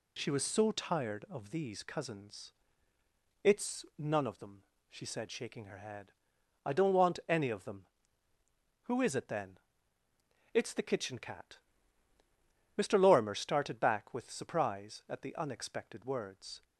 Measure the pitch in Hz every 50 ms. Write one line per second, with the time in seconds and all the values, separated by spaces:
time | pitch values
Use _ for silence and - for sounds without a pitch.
0 | _ _ _ - - 165 143 139 - - - - 214 220 208 - - - 180 156
1 | 127 110 104 107 - - 190 127 101 101 156 160 156 117 101 - - - - 165
2 | 135 - 107 98 101 104 - - - - _ _ _ _ _ _ _ _ _ _
3 | _ _ _ _ _ _ _ _ - 202 208 - - - - - - - _ -
4 | 147 151 156 151 139 113 98 _ 117 101 98 98 _ _ _ _ _ _ - -
5 | 135 - - 127 113 - - - 123 110 - 123 107 98 107 98 104 107 104 101
6 | 98 _ _ _ _ _ _ _ _ _ _ _ _ 139 139 156 196 196 190 185
7 | 185 175 165 - - - 165 165 147 123 110 95 - 117 104 98 92 _ _ _
8 | _ _ _ _ _ _ _ _ _ _ _ _ _ _ _ _ _ - 247 254
9 | 262 202 131 120 - - - 104 98 95 95 - _ _ _ _ _ _ _ _
10 | _ _ _ _ _ _ _ _ _ _ _ 226 233 - - - 208 - 208 -
11 | - - 131 117 - - 101 85 - _ - - _ _ _ _ _ _ _ _
12 | _ _ _ _ _ _ _ _ _ _ _ _ _ _ _ - 196 - - 196
13 | 185 196 180 131 110 104 101 - - - 165 147 135 - - 110 - 127 110 101
14 | - - - 123 - - - - 147 - - 170 143 117 101 98 101 107 - -
15 | _ - 139 - - 135 - - 165 143 120 - - - - 113 - _ - 104
16 | 101 127 139 123 104 95 101 _ - - - - _ _ _